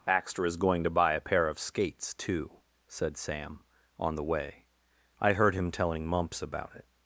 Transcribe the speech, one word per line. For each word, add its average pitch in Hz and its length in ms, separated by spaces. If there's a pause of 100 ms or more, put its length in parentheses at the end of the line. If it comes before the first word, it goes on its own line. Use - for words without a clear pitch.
"Baxter 95 440
is 85 100
going 90 260
to 82 60
buy 82 240
a 78 80
pair 87 260
of 76 120
skates, - 560
too," - 460 (260)
said 78 300
Sam, 76 480 (340)
on 80 160
the 76 80
way. 73 440 (520)
"I 104 140
heard 101 200
him 90 160
telling 82 380
Mumps 85 340
about 73 340
it." - 120 (180)